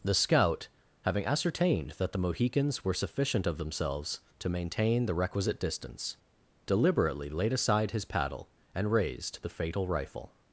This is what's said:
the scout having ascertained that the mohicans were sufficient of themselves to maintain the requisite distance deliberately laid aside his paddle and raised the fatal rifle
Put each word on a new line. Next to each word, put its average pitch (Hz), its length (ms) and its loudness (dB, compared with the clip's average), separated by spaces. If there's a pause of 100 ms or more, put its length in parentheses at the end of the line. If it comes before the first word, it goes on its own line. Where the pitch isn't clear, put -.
the 98 100 0
scout 95 560 4 (320)
having 95 240 0
ascertained 127 640 0
that 92 200 -2
the - 60 -4
mohicans 123 680 0
were 95 80 2
sufficient 101 540 0
of 80 100 0
themselves 78 640 -4 (180)
to 92 100 -2
maintain 110 560 0
the 101 80 -2
requisite 95 460 0
distance - 580 -6 (500)
deliberately 98 640 2
laid 92 240 0
aside 107 400 2
his 107 120 -2
paddle 69 460 -4 (240)
and 104 180 0
raised 80 500 -2
the 104 60 -4
fatal 90 380 -2
rifle - 460 -4 (200)